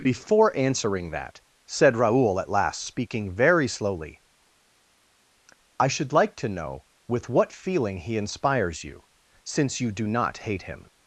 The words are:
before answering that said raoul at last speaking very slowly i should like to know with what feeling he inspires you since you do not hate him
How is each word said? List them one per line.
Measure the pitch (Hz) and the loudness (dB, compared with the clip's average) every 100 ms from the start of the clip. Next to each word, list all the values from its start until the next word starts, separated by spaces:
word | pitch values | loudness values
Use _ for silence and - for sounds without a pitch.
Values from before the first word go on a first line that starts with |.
before | 131 123 - 214 220 - | 0 -2 2 4 6 4
answering | 135 131 110 95 85 | 0 0 -2 -4 -4
that | 78 67 - _ _ - | -8 -10 -16 _ _ -14
said | - 147 | 6 6
raoul | 117 117 127 117 92 | 6 2 4 2 0
at | 80 | 0
last | 101 80 - | 0 0 -2
speaking | - - 117 117 101 | -10 -8 -6 -6 -6
very | 90 139 175 127 | 2 4 4 0
slowly | - 104 90 78 - _ _ _ _ _ _ _ _ _ _ _ _ _ _ _ - | -2 -4 -4 -10 -16 _ _ _ _ _ _ _ _ _ _ _ _ _ _ _ -2
i | 131 | -2
should | - 139 | 0 0
like | 151 214 - | 2 2 -2
to | 117 | -6
know | 92 73 67 _ _ - | -6 -8 -12 _ _ -4
with | 117 - | -4 2
what | 135 220 | 2 2
feeling | - - 185 107 95 | -4 -2 0 0 -4
he | 87 110 | -4 -4
inspires | 104 - 139 135 90 80 | -4 -4 0 0 0 -4
you | 73 - _ _ _ _ | -14 -18 _ _ _ _
since | - - 135 - | -6 -2 -2 -2
you | 120 | -4
do | 101 107 | -4 -2
not | 117 92 - | 0 -2 -4
hate | - 95 | -6 -6
him | - 52 50 _ | -8 -16 -18 _